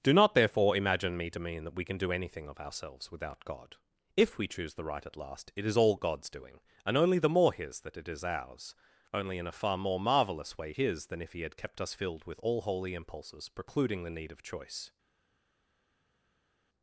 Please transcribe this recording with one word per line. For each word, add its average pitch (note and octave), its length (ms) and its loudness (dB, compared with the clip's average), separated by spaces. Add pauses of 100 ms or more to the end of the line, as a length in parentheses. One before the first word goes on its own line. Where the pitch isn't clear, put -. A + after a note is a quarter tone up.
Do C3+ 100 6
not, G3+ 200 8
therefore, G#2 420 6
imagine F#2+ 400 2
me E2+ 140 -2
to E2+ 100 -6
mean E2+ 240 -6
that E2 120 -8
we F2+ 100 -2
can F#2 140 -4
do F#2 120 0
anything F2 380 -4
of D2 100 -14
ourselves C#2+ 520 -10
without D#2 340 -10
God. - 300 -12 (420)
If A3 220 4
we G2+ 80 -2
choose E2 260 -8
the F2 100 -8
right D2 220 -6
at C#2+ 100 -14
last, C#2+ 400 -12
it G2+ 80 -6
is G#2 140 2
all A2 180 8
God's D#2 320 -4
doing, B1+ 320 -14 (280)
and A2+ 100 2
only F3+ 220 4
the D3+ 100 4
more E3 240 6
his D2 280 -8
that - 160 -10
it E2+ 120 -8
is D#2 140 -6
ours, C2 500 -6 (400)
only F#2+ 240 -2
in F2 80 -4
a E2+ 60 -4
far G2 260 0
more F#2+ 220 0
marvellous G2+ 580 2
way D#2 160 -8
his G2+ 360 -2
than E2+ 120 -8
if E2+ 140 -8
he E2+ 80 -6
had D#2+ 160 -8
kept - 240 -10
us F2+ 120 -6
filled E2+ 340 -6
with E2 180 -10
all A#2 180 0
holy F#2 320 -2
impulses D#2+ 540 -12
precluding G#2+ 560 -2
the E2+ 60 -6
need D#2+ 200 -8
of - 140 -16
choice. - 480 -10 (1900)